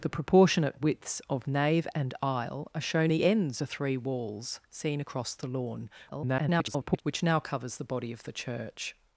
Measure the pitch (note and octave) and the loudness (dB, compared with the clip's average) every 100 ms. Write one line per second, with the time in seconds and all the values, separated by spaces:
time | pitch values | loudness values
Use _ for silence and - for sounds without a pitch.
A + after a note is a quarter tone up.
0 | - - C#3+ F#3 F#3 - C#3+ - D3+ - | -4 -4 6 8 8 6 0 2 0 0
1 | - - - C3+ C#3 C#3 D3 E3 - D#3+ | -6 -12 -4 -2 0 2 4 2 0 -4
2 | C3 - C3+ C3 A#2 C3 - D#3 - E3 | -4 -2 -2 0 -4 -8 -8 -6 0 2
3 | D#3+ D#3+ F3 A3 D#3+ B2 C3+ - C#3 C3 | 4 4 4 4 0 -2 -6 -4 -2 -2
4 | B2 B2+ A2+ G#2 B2 - _ - D#3 D3 | -2 -4 -4 -8 -10 -14 _ -8 -4 -4
5 | C#3 C3+ A#2 - C3 B2+ B2 A2+ A2+ - | -4 -6 -6 -8 -6 -4 -4 -8 -12 -16
6 | - C#3+ C3 C3 D3+ E3+ - C#3+ - - | -12 -6 -2 0 2 2 0 -4 -2 -2
7 | D3+ - E3+ D#3+ - C3+ B2 - C3 B2+ | -2 0 2 2 0 -6 -6 -8 -4 -4
8 | A#2 A#2 - - - A#2+ A2+ - - - | -4 -8 -10 -10 -8 -6 -8 -10 -12 -12
9 | _ | _